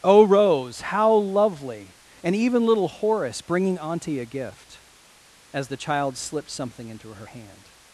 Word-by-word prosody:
"Oh, 200 +3 +9
Rose, 195 - +3
how 215 +3 +2
lovely! 180 - 0 0.3
and 175 +2 0
even 240 +2 +2
little 220 -5 +3
Horace 215 +6 -3
bringing 185 +1 -1
auntie 160 -2 -6
a 120 - -8
gift!" 120 -3 -12 0.7
as 140 -1 -5
the 135 - -9
child 140 -3 -3
slipped 150 +2 -7
something 120 -4 -10
into 110 0 -17
her 110 0 -18
hand. 100 -3 -21
155 Hz, 150 wpm, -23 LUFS, 120-200 Hz, 0.7 s, Oh